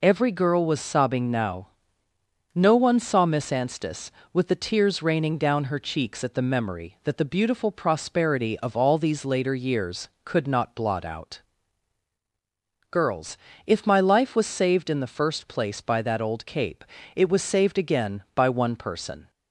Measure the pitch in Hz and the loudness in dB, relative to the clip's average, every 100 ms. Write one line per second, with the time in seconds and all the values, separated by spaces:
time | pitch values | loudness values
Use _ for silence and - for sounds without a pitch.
0 | 180 196 247 180 180 175 165 151 - 151 | 4 4 0 2 2 2 2 -2 0 2
1 | 131 123 123 117 107 90 95 _ _ _ | 2 0 0 0 -2 -4 -12 _ _ _
2 | _ _ _ _ _ 175 190 240 247 240 | _ _ _ _ _ 2 4 6 4 2
3 | - 196 175 151 - 131 123 - 87 - | 2 2 4 0 0 -4 -4 -8 -10 -10
4 | - _ _ 170 180 180 - 214 202 185 | -16 _ _ -2 0 -2 0 2 2 0
5 | 160 160 156 160 147 147 135 143 - 156 | -2 0 0 0 0 0 -2 -6 -4 -4
6 | 123 - 123 - 127 131 104 87 85 _ | -4 -4 -4 -2 0 0 -2 -6 -12 _
7 | - - 143 180 226 247 214 - 175 156 | -6 -4 -2 0 0 0 -4 -2 -2 -2
8 | - 175 165 135 113 107 123 113 131 156 | -2 -2 0 0 -2 -4 -4 0 2 2
9 | 160 147 139 131 131 135 127 120 90 90 | 0 -2 -2 -2 -2 -2 -2 -2 -2 -8
10 | - _ - 175 139 127 113 - 110 92 | -14 _ -2 -2 0 -2 -2 -4 -2 -2
11 | 82 80 - - _ _ _ _ _ _ | -4 -12 -14 -20 _ _ _ _ _ _
12 | _ _ _ _ _ _ _ _ _ 175 | _ _ _ _ _ _ _ _ _ -2
13 | 147 90 80 - - - - 220 214 196 | 0 -2 -10 -18 -20 -16 0 0 4 4
14 | 190 208 262 226 220 - 180 180 - 147 | 6 4 2 -2 -2 0 2 2 0 -4
15 | 131 - 151 151 - - 104 104 - 113 | -4 -2 -4 -4 -8 -4 -4 -4 -2 -2
16 | 113 113 110 113 - 160 101 - - - | 0 -2 -2 -4 -6 -4 -4 -6 -20 -20
17 | - - 180 190 - 196 196 - 160 143 | -12 0 2 2 0 2 2 0 0 0
18 | 107 101 - - 127 123 120 117 107 85 | 0 -6 -6 0 2 2 -2 -2 -8 -8
19 | - 73 - _ _ | -10 -14 -16 _ _